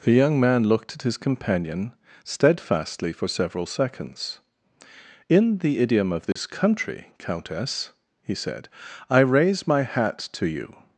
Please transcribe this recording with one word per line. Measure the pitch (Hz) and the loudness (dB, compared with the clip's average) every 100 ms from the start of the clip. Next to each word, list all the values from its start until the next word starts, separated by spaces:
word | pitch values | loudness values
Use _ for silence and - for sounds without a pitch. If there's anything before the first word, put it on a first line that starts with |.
The | - | 4
young | 120 143 147 | 4 4 4
man | 123 123 | 2 4
looked | 107 110 - | 2 2 -2
at | - | -6
his | 123 - | -6 -2
companion | 139 131 - 90 82 85 113 _ _ - | -4 -2 -2 -2 -2 -6 -8 _ _ -20
steadfastly | - - 143 170 - 82 78 - 85 | -16 2 4 4 0 -2 -2 -6 -8
for | 80 95 | -4 -6
several | - 85 92 87 | -2 -4 -4 -6
seconds. | - 131 - 71 - - - _ _ _ _ - - - - _ | -2 -4 -4 -14 -10 -14 -14 _ _ _ _ -20 -20 -20 -20 _
"In | 170 233 202 | 4 4 0
the | 160 131 | 0 2
idiom | 120 110 98 | 2 2 2
of | 85 - | -2 -2
this | 90 | -6
country, | - - 202 214 - - - _ | -6 -2 0 0 -4 -10 -16 _
Countess," | - 85 - 80 131 - - _ _ _ | -8 -8 -6 -8 -6 -8 -10 _ _ _
he | - | -8
said, | 98 - 58 - - - - - | -6 -6 -10 -14 -20 -20 -20 2
"I | 127 | 4
raise | 135 135 175 190 - | 6 4 2 0 0
my | 143 | 0
hat | 127 127 110 - - | 0 0 -2 -2 -14
to | - 87 | -4 -4
you. | 76 58 - _ | -4 -10 -16 _